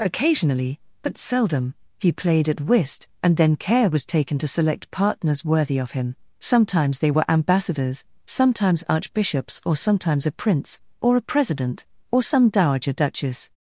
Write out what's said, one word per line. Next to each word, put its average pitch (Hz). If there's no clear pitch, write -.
Occasionally, 147
but -
seldom, 156
he 180
played 160
at 151
whist, 156
and 175
then 156
care 233
was 151
taken 147
to 151
select 156
partners 180
worthy 151
of 127
him, 127
sometimes 175
they 151
were 151
ambassadors, 151
sometimes 208
archbishops, -
or 165
sometimes 165
a 151
prince, -
or 247
a 240
president, 143
or 254
some 254
dowager 143
duchess. -